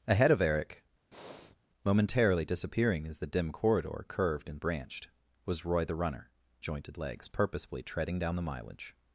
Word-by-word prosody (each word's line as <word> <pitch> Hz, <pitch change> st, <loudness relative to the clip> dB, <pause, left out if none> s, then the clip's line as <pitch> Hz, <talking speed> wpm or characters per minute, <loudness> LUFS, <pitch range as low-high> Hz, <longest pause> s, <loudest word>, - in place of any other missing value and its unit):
Ahead -, -, +7 dB
of -, -, +6 dB
Eric, 75 Hz, -1 st, 0 dB, 1.0 s
momentarily 105 Hz, -3 st, +4 dB
disappearing 90 Hz, 0 st, +1 dB
as 80 Hz, -1 st, -9 dB
the -, -, -5 dB
dim 80 Hz, +2 st, -1 dB
corridor 110 Hz, +7 st, +1 dB
curved 85 Hz, -5 st, -1 dB
and 75 Hz, -1 st, -11 dB
branched, 80 Hz, -5 st, -5 dB, 0.4 s
was 90 Hz, -1 st, -3 dB
Roy 85 Hz, -1 st, +1 dB
the 80 Hz, -, -3 dB
Runner, 85 Hz, -5 st, -4 dB, 0.3 s
jointed 75 Hz, +1 st, -8 dB
legs -, -, -5 dB
purposefully -, -, 0 dB
treading 90 Hz, +2 st, -4 dB
down 85 Hz, 0 st, -1 dB
the 90 Hz, -, -3 dB
mileage. 70 Hz, -7 st, -9 dB
85 Hz, 150 wpm, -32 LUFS, 80-90 Hz, 1.0 s, Ahead